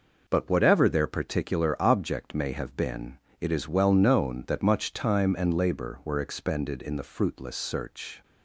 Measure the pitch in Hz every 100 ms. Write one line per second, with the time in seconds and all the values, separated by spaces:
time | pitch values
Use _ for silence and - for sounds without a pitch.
0 | _ _ _ 85 - 90 120 190 117 82
1 | 76 - 76 92 - 87 80 - 101 113
2 | - 67 _ 76 69 65 67 - 71 60
3 | 60 64 _ _ 80 80 78 87 98 95
4 | 107 123 67 64 - 76 101 107 - -
5 | 117 101 98 92 90 85 92 71 60 57
6 | 73 73 69 - - 76 69 67 73 73
7 | - - 95 - 64 - - 71 57 -
8 | - - _ _